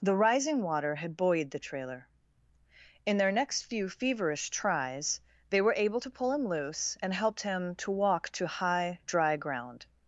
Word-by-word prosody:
The 195 0 +4
rising 255 +6 +4
water 150 -3 0
had 165 +1 -7
buoyed 170 -5 +2
the 145 - -6
trailer. 130 -3 -9 1.0
In 205 0 +3
their 195 -1 +5
next 250 +7 +1
few 215 -5 -3
feverish 190 - -1
tries 145 -8 0 0.3
they 195 0 +5
were 220 +3 +5
able 215 +4 +1
to 265 - -9
pull 255 -1 -1
him 280 -4 0
loose 155 +2 -2
and 190 0 -1
helped 215 +2 0
him 185 -3 -3
to 200 - -4
walk 195 -3 +2
to 180 - -3
high, 175 0 -1
dry 160 -3 +3
ground. 130 -5 -7
185 Hz, 175 wpm, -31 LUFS, 155-210 Hz, 1.0 s, their